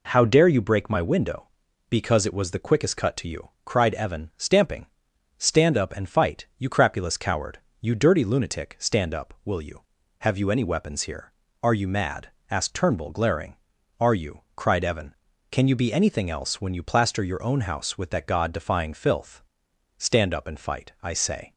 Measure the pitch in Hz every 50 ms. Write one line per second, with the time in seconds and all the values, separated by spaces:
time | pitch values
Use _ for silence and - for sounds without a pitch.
0 | _ - - 127 120 113 117 139 170 185 147 123 98 110 110 104 - - 101 87
1 | 85 95 160 196 120 - 80 - - _ _ _ _ _ _ _ _ _ 120 113
2 | - - 117 110 98 104 87 98 98 85 - 95 - - 156 143 - - - -
3 | - 85 - - - 85 80 - - - _ _ _ - - 123 120 113 98 -
4 | 107 101 87 78 78 78 _ _ - - 185 196 196 - 76 - - _ _ _
5 | _ _ _ _ _ _ _ _ - - - 156 160 170 143 110 95 - - 101
6 | 98 - - 160 151 82 - - - _ _ _ 127 131 - - 131 107 - 104
7 | 90 85 - - - 98 87 76 69 65 - - _ _ _ _ - 113 120 104
8 | 135 160 196 175 117 95 120 139 110 76 - 76 71 _ - _ - - - 107
9 | 92 80 80 76 67 _ - _ _ 98 101 85 78 78 - - _ _ _ _
10 | _ _ _ _ - 110 98 98 101 95 104 135 117 85 85 76 - 78 73 69
11 | - - - - - _ _ _ _ _ _ _ - 120 117 104 98 92 95 104
12 | 95 71 71 - - - _ _ _ _ 110 95 - - _ - - 180 135 82
13 | 76 78 85 95 110 110 82 76 - - - _ _ _ _ _ _ _ _ _
14 | 117 120 117 92 78 73 - - _ _ _ - - 113 95 90 87 87 85 80
15 | 76 71 _ _ _ _ _ _ _ _ - - 131 135 135 113 123 117 101 156
16 | 208 208 - - 98 85 80 71 67 - - - 98 95 92 87 82 - - 117
17 | 120 110 - - 101 90 92 - - 117 139 143 104 90 80 69 - - - -
18 | 95 - - 85 - - 95 87 82 82 80 82 - - 98 87 80 78 76 -
19 | - 147 98 67 - - - - _ _ _ _ _ _ _ _ _ _ _ _
20 | - - - 117 104 92 85 76 - - 78 - - - 71 60 - - _ _
21 | - 87 85 - - - 71 - - - _